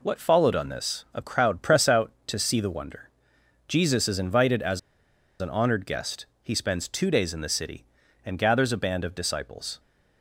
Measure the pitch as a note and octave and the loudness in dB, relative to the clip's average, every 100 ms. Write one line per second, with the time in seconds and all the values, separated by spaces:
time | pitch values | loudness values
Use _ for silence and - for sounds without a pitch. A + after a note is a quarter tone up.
0 | D3 - - E3 D3 F2 C#2 B1 - - | -4 -2 4 6 6 2 -2 -6 -6 -8
1 | - - - - A#2+ F2+ - D#3 - A#2 | -10 -12 -4 2 2 0 2 4 6 4
2 | A2 _ - G#2 - A#2+ G2+ E2+ C#2 - | 2 _ -8 -4 -2 0 -2 -6 -10 -14
3 | - _ _ _ _ _ - D3+ F3 B2 | -20 _ _ _ _ _ -2 0 2 2
4 | - F#2+ F#2 A2+ B2+ A#2+ F2 F#2+ _ _ | 0 -2 2 2 2 0 -2 -4 _ _
5 | _ _ _ _ F#2 F#2+ B2 A2 - C2+ | _ _ _ _ -4 0 0 0 -2 -6
6 | - - - _ - A2 - F2+ - - | -6 -12 -16 _ -6 -4 -2 -4 -4 -2
7 | F#3+ C#3+ F2+ E2 D2+ - D2+ D2 _ _ | 0 2 0 -4 -6 -6 -6 -12 _ _
8 | _ _ - F#2 G#2+ A#2 C3 A2+ F#2+ F#2 | _ _ -10 0 2 4 2 0 -2 -2
9 | F2 F2+ E2+ D2+ - G#1 - - _ _ | -4 -6 -4 -6 -8 -12 -12 -12 _ _
10 | _ _ | _ _